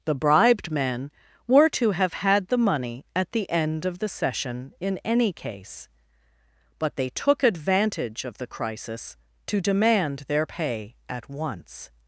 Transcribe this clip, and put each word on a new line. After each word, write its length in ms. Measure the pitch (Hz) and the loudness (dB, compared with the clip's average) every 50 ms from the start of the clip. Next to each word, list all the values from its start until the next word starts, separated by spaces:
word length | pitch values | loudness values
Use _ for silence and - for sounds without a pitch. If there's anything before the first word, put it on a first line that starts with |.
| _ | _
The 100 | 160 147 | -2 -2
bribed 560 | 131 156 147 151 170 202 247 240 - - 160 | 0 4 4 6 6 6 6 4 2 0 -4
men 400 | 156 147 135 131 123 120 135 143 _ _ _ _ _ _ _ | -2 0 0 0 -2 -2 -6 -8 _ _ _ _ _ _ _
were 220 | - 254 277 311 311 | 6 6 6 6 6
to 220 | - - 247 220 | 4 2 0 0
have 220 | 180 156 196 175 - | 2 2 0 -2 -2
had 340 | - - 196 196 208 185 | -2 2 4 4 2 2
the 100 | _ 247 | _ 0
money 480 | 240 233 220 160 135 127 120 117 127 - _ _ | 2 4 2 2 2 0 -4 -6 -8 -12 _ _
at 160 | 180 185 _ | -2 -2 _
the 180 | - 226 202 - | -2 -4 -2 0
end 360 | - 165 156 156 156 156 156 | 0 0 0 0 -2 -2 -2
of 140 | 185 175 180 | -4 -4 -4
the 80 | 214 | -6
session 680 | 202 - - 170 135 120 - - 131 120 123 127 139 - _ | -6 -4 -2 -2 -2 -2 -2 -6 -4 -6 -6 -8 -12 -10 _
in 200 | 175 196 196 - - | -4 -4 -4 -4 -2
any 300 | - 233 240 240 208 - | 0 2 2 2 0 -2
case, 560 | - - 131 104 98 95 - - - - _ _ _ _ _ _ _ _ _ _ _ _ _ _ _ _ _ _ _ | -4 -8 -8 -8 -10 -14 -16 -18 -18 -20 _ _ _ _ _ _ _ _ _ _ _ _ _ _ _ _ _ _ _
but 160 | 160 151 _ | -2 -2 _
they 140 | - 131 127 | -2 -4 -4
took 340 | _ - - 285 285 - - | _ 0 2 2 2 4 2
advantage 840 | 233 185 160 147 196 185 190 214 214 - - 135 113 110 - - | 0 0 0 0 0 2 2 2 0 -2 -4 -6 -6 -6 -8 -8
of 120 | 127 110 | -8 -6
the 100 | - 127 | -8 -10
crisis 680 | - - - 123 110 110 107 - - 113 117 - - - _ _ _ _ _ _ | -10 -6 -6 -4 -4 -4 -6 -8 -8 -8 -8 -10 -16 -20 _ _ _ _ _ _
to 140 | - - 202 | -2 -2 0
demand 640 | 170 202 190 196 214 226 233 202 170 143 143 135 135 | 0 0 0 2 4 4 4 2 2 0 -4 -6 -4
their 180 | - 147 151 156 | 0 0 0 0
pay 520 | - - - 165 139 120 110 107 107 - _ _ | -2 -4 -4 -4 -2 -4 -4 -6 -12 -16 _ _
at 220 | - 127 123 - - | -8 -8 -8 -8 -10
once. 640 | 139 143 156 147 107 87 - - - - - - _ _ _ | -8 -6 -4 -4 -6 -6 -12 -16 -18 -20 -20 -20 _ _ _